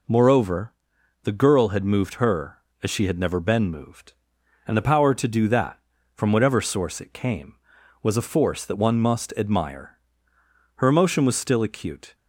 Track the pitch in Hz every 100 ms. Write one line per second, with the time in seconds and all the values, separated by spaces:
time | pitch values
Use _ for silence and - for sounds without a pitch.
0 | - 117 123 135 98 87 110 _ _ _
1 | _ _ - 104 139 143 110 101 98 101
2 | 95 - 120 87 69 - _ _ - -
3 | 98 87 90 87 87 113 98 78 - -
4 | - _ _ _ _ _ - 107 107 151
5 | 143 131 113 113 107 120 76 - _ _
6 | _ - 107 107 135 120 - 101 85 -
7 | - - 127 104 104 _ _ _ _ _
8 | 110 110 - 160 110 - - 95 113 117
9 | 117 117 - - 104 98 76 69 67 _
10 | _ _ _ _ _ _ _ - 131 151
11 | 180 - 131 - - 120 107 - 90 69
12 | - _